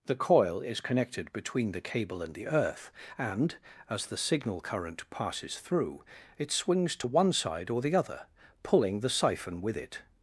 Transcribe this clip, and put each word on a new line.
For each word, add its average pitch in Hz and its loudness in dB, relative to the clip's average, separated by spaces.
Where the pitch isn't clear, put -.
The 135 0
coil 107 4
is - -6
connected 123 0
between 113 -2
the 90 -6
cable 92 -4
and 80 -6
the 87 -8
earth, 123 0
and, 117 0
as 104 -4
the - -6
signal 113 0
current 85 -6
passes - -6
through, 95 -2
it 147 -4
swings 180 2
to 127 -4
one 165 6
side 87 -2
or 120 0
the 147 0
other, - 0
pulling 104 4
the 127 0
siphon 90 0
with 110 -2
it. - -10